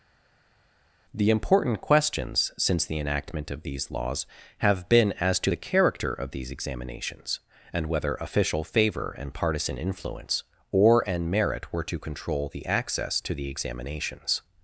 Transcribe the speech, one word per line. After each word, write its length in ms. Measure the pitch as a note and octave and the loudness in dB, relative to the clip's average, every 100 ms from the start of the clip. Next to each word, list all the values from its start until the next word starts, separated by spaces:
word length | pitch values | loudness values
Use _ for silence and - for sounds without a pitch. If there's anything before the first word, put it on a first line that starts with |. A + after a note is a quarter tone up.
| _ _ _ _ _ _ _ _ _ _ _ | _ _ _ _ _ _ _ _ _ _ _
The 160 | A2 G#2 | 2 4
important 500 | A2 - G3 - A2 | 4 4 4 4 -4
questions 720 | - D3+ - - A#1 A1 - - | 4 4 4 -4 -4 -2 -4 -4
since 260 | - F2 | 0 0
the 160 | - D#2 | 0 -2
enactment 500 | D2 D2 - D2 D2 | -2 -2 -4 -8 -6
of 120 | D2 | -6
these 280 | D2+ C2+ - | -6 -8 -6
laws 360 | A#1 A#1+ C#2 - - - _ | -4 -4 -4 -8 -16 -20 _
have 300 | G#2 F#2+ F2 | 2 2 6
been 260 | A#2 G#2 | 6 6
as 260 | - F2+ F#2 | 2 2 2
to 120 | - | 2
the 60 | F2 | 0
character 560 | - F#3 E3 - C#2 | 0 4 4 2 -4
of 200 | A#1 C2+ | -4 -4
these 180 | C#2+ B1+ | -6 -6
examinations, 920 | C#2 - B1+ B1 A1+ - - - - _ _ - | -6 -6 -6 -6 -6 -8 -8 -8 -8 _ _ -6
and 140 | F2 D#2 | -4 0
whether 300 | D#2+ D2+ - | 0 0 -2
official 480 | D#2+ G#2 F#2+ D#2 | 0 2 2 0
favor 500 | D#2+ A#2 A2 C2+ G1+ G1+ | 0 2 2 0 -6 -6
and 180 | C#2 | -8
partisan 440 | - E2+ D#2 - B1+ | -2 0 0 -2 -2
influence 640 | F2 - - A1 A1+ - - _ _ | -4 -4 -6 -8 -6 -6 -6 _ _
or 360 | F#2+ A2 A#2 - | 6 8 6 4
and 220 | F2 E2+ | 0 2
merit 420 | G2 F2+ A#1 - | 2 2 -2 -4
were 120 | E2+ | -4
to 160 | - D#2+ | -2 -4
control 500 | - C#2+ - D2 C#2+ | -6 -6 -2 -2 -2
the 140 | - | -6
access 560 | - G#2 B2 - A1 - | -2 -2 -2 -6 -4 -4
to 140 | - | -4
the 140 | D2+ C#2 | -4 -4
examinations. 920 | C2+ B1+ B1 B1+ D2+ - C#2+ - - _ _ | -6 -6 -6 -6 -6 -6 -8 -6 -6 _ _